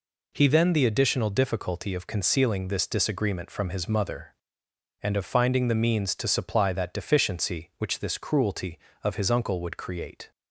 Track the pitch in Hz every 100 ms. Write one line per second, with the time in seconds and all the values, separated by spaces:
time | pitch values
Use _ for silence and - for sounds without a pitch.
0 | _ _ _ - 143 156 180 156 123 107
1 | 135 131 110 101 131 110 - 87 101 90
2 | - 107 - 135 127 98 92 98 - 107
3 | - 95 107 92 85 - 92 92 85 107
4 | 98 73 - _ _ _ _ _ _ _
5 | 104 101 - 123 123 127 123 113 117 110
6 | 101 - 104 - - 113 98 92 90 -
7 | - 151 - 87 - 85 - _ 107 -
8 | 98 - - 147 107 - 87 80 _ _
9 | 107 - 98 120 113 90 85 - - 90
10 | 76 - - _ _